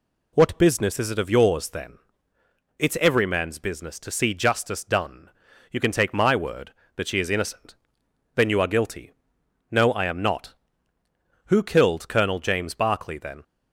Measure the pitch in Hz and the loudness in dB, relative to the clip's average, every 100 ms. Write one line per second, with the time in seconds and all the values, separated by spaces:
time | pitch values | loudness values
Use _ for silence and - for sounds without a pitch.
0 | _ _ _ - 160 - 170 135 101 - | _ _ _ 4 4 6 4 4 -2 -2
1 | 110 107 95 117 110 80 - - 64 57 | -4 -4 2 4 4 2 -6 -12 -14 -20
2 | _ _ _ _ _ _ _ _ 151 - | _ _ _ _ _ _ _ _ -4 2
3 | 165 127 95 87 85 76 101 82 85 - | 2 2 0 -2 -4 -6 -8 -8 -12 -14
4 | - - 123 92 117 113 - 98 - 101 | -10 -4 -2 0 -2 -2 -6 -10 -2 -2
5 | 78 64 - _ _ - _ 120 117 104 | -2 -14 -20 _ _ -20 _ -4 -2 0
6 | 104 101 117 120 76 62 - _ _ - | -2 2 2 0 -4 -10 -16 _ _ -10
7 | 92 101 85 104 101 - - _ _ _ | -4 -2 0 -2 -2 -8 -20 _ _ _
8 | _ _ _ - 110 101 92 110 107 - | _ _ _ -2 2 2 2 0 -2 -8
9 | - _ _ _ _ _ _ 113 117 104 | -20 _ _ _ _ _ _ 2 4 2
10 | 90 85 104 73 - _ _ _ _ _ | -2 0 -2 -2 -8 _ _ _ _ _
11 | _ _ _ _ _ 208 208 165 107 82 | _ _ _ _ _ 0 4 4 4 0
12 | - 113 98 92 92 92 87 - 110 104 | -2 -2 0 -2 -2 -4 -4 -2 -2 -2
13 | - 78 71 71 - _ _ | -6 -12 -12 -16 -20 _ _